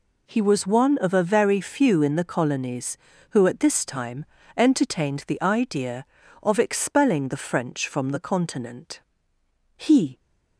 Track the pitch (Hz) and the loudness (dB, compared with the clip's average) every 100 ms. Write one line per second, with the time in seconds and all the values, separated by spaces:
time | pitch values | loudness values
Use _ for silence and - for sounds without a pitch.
0 | _ _ _ 226 202 202 185 220 269 285 | _ _ _ 0 2 2 2 2 4 2
1 | 185 185 175 214 202 202 - - 277 175 | 2 0 2 2 2 0 -4 2 4 4
2 | 147 156 175 - 156 139 127 123 - - | 2 0 -2 -2 -2 -2 -4 -6 -8 -12
3 | _ _ _ 214 185 - 302 - - 127 | _ _ _ 2 4 2 0 0 -4 -8
4 | 120 123 - _ _ - 247 254 285 - | -8 -10 -14 _ _ 0 2 2 -2 -2
5 | 147 139 - 147 180 220 247 147 127 120 | -4 -4 -6 -4 -2 -2 -2 -4 -6 -8
6 | - _ _ - - 214 - - - 285 | -14 _ _ -6 -2 0 0 -2 -2 2
7 | 277 156 135 143 - 151 120 - - 147 | 2 0 -2 -6 -4 -4 -4 -8 -6 -4
8 | 135 143 - 190 170 143 117 123 - - | -4 -6 -4 -2 -2 -6 -10 -14 -18 -20
9 | _ _ _ _ _ _ _ _ - 294 | _ _ _ _ _ _ _ _ 4 4
10 | 143 131 _ _ _ | 4 -6 _ _ _